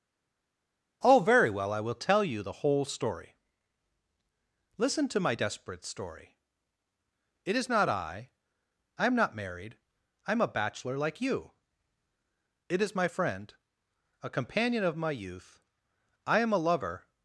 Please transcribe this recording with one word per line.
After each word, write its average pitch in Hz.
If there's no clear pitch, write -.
Oh, 262
very 208
well, 101
I 107
will 113
tell 208
you 113
the 95
whole 143
story. 107
Listen 277
to 208
my 151
desperate 104
story. 82
It 196
is 254
not 202
I 95
I 190
am 254
not 208
married. 98
I -
am 226
a 165
bachelor 117
like 156
you. 240
It 185
is 202
my 180
friend, 107
a 127
companion 220
of 165
my 160
youth... 92
I 175
am 226
a 202
lover... 156